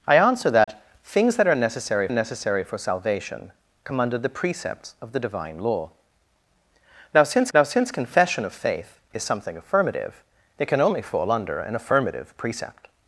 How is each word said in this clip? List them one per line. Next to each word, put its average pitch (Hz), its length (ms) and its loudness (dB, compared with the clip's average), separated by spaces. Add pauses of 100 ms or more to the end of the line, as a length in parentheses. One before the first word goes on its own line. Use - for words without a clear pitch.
I 147 80 8
answer 220 360 4
that, 110 300 4 (220)
Things 233 320 2
that 208 120 4
are 165 80 4
necessary 113 540 0
necessary 110 520 -2
for 101 160 -8
salvation 95 720 -4 (320)
come 131 160 -4
under 120 180 0
the 127 120 -4
precepts - 720 -6
of 113 100 -14
the 131 80 -2
Divine 87 380 -6
law. 92 320 -2 (1200)
Now 151 100 8
since 254 300 0
now 147 100 6
since 247 260 0
confession 143 560 0
of - 80 -8
faith 101 460 -6 (140)
is 110 100 -6
something 95 340 -4
affirmative, 113 680 -2 (360)
it 143 80 -2
can 139 140 0
only 147 220 2
fall 92 300 -2
under 90 280 -2
an 107 160 -6
affirmative 104 600 -2
precept. - 520 -8 (200)